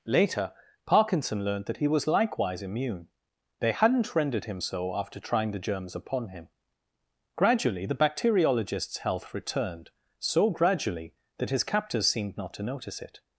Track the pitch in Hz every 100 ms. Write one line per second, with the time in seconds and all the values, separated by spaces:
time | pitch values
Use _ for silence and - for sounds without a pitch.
0 | - 123 196 - 95 - _ _ - 196
1 | 214 165 - 104 101 101 101 - 147 151
2 | 156 175 220 - 95 92 95 107 131 90
3 | 85 _ _ _ _ _ 117 - 226 254
4 | 220 165 147 117 110 95 - 90 90 95
5 | 98 107 - 113 110 98 107 98 92 -
6 | - 131 110 90 82 _ _ _ _ _
7 | _ _ _ - 202 240 123 95 98 131
8 | 151 - 233 208 151 123 104 95 - -
9 | 110 92 - 101 - 139 107 85 82 _
10 | _ _ - 160 214 170 170 190 107 85
11 | 82 _ _ - 123 135 - 208 208 113
12 | - 113 104 95 95 - 107 139 - -
13 | 101 - _